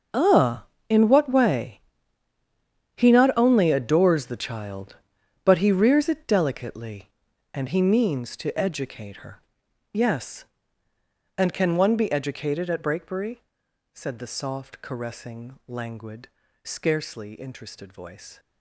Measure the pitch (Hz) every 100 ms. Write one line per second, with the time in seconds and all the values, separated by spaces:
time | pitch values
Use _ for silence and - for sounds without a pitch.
0 | _ 247 359 269 127 113 - _ _ 220
1 | 220 277 285 262 233 127 113 - _ _
2 | _ _ _ _ _ _ _ _ _ -
3 | 247 240 262 240 247 240 170 139 120 156
4 | 185 160 - 117 - 113 104 98 95 -
5 | _ _ _ _ - 175 208 185 226 294
6 | 294 311 - 202 151 127 117 - 113 101
7 | - _ _ _ _ 143 123 185 185 226
8 | 220 135 120 - 156 - 190 147 131 -
9 | 104 98 101 101 _ _ _ _ _ 202
10 | 240 143 - - - _ _ _ _ _
11 | _ _ _ - 185 - 180 170 196 226
12 | 220 143 143 139 151 147 175 165 151 160
13 | _ 185 208 247 _ _ _ _ _ -
14 | 151 117 120 - 139 135 135 - - 123
15 | 117 113 123 113 120 135 - 123 117 113
16 | 110 110 - _ _ _ - - 165 156
17 | - 117 104 107 135 - 110 - 95 95
18 | 87 98 - - _ _